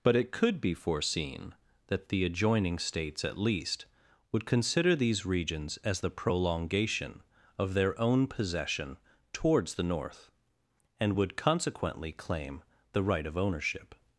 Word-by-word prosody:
But 120 -1 +7
it 120 +1 +3
could 230 -5 +2
be 95 - 0
foreseen 80 -3 -2 0.3
that - - -3
the 95 -2 +2
adjoining 90 -1 +2
States 75 -1 -3
at - - -3
least 105 -3 0 0.5
would 110 -1 0
consider 135 +9 +4
these 115 - +1
regions 80 -5 -2
as - - -2
the - - -1
prolongation 90 +4 0 0.4
of 95 -1 -1
their 95 +2 +2
own 125 +3 +4
possession 85 - -3 0.4
towards 160 -1 +2
the 95 - -1
north 85 -4 -5 0.7
and 105 -2 +2
would 100 -2 +1
consequently 155 - 0
claim 75 -4 -6 0.3
the 100 - +1
right 95 -6 +1
of 80 +2 -7
ownership. 90 -5 -2
95 Hz, 140 wpm, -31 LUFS, 85-115 Hz, 0.7 s, But